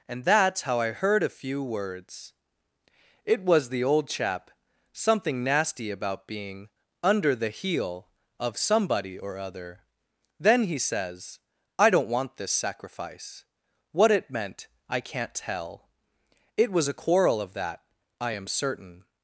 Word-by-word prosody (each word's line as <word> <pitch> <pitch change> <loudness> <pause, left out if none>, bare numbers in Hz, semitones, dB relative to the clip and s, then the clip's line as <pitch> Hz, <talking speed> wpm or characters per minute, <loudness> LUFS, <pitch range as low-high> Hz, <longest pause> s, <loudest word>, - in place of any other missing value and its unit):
And 125 +1 -8
that's 190 -3 +5
how 125 -3 0
I 115 -1 +1
heard 195 - +2
a - - +1
few 140 +1 -6
words. 100 -7 -8 0.9
It - - +2
was 165 -8 +4
the 125 -1 -1
old 145 +2 +2
chap - - -3 0.4
something 185 - +1
nasty 135 -3 +1
about 100 -1 -5
being 100 -2 -9 0.4
"under 180 -8 +4
the 115 -2 -3
heel" 105 - -4 0.3
of 120 -4 -3
somebody 180 - +1
or 100 -1 -8
other. 90 -2 -10 0.6
Then 225 +3 +6
he 170 -6 -3
says, 90 -7 -3 0.4
"I - - +9
don't - - +3
want 125 +2 -2
this - - -4
sacrifice." - - -4 0.5
What 215 +7 +7
it 200 -9 +2
meant 110 -6 -6 0.2
I - - 0
can't - - -6
tell. 85 0 -7 0.7
It 220 -2 +3
was 165 -5 +3
a - - -2
quarrel 175 - +3
of 100 -3 -7
that - - -6 0.4
I 120 0 -2
am 100 -3 -6
certain. 95 -8 -3
125 Hz, 145 wpm, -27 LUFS, -, 0.9 s, I